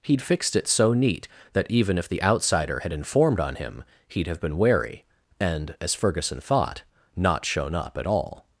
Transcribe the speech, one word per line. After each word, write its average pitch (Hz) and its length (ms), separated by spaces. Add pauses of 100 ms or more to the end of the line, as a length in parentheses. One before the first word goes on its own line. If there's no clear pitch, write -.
He'd 135 180
fixed - 340
it - 120
so 113 260
neat 120 340 (260)
that 95 160
even 101 280
if 85 120
the - 140
outsider 82 560
had 76 140
informed 117 460
on 69 160
him, 57 280 (240)
he'd 90 200
have 85 140
been 78 160
wary, 95 480 (340)
and, 80 400
as - 160
Ferguson 82 460
thought, 90 400 (340)
not 87 300
shown 73 300
up - 220
at - 100
all. 87 380 (160)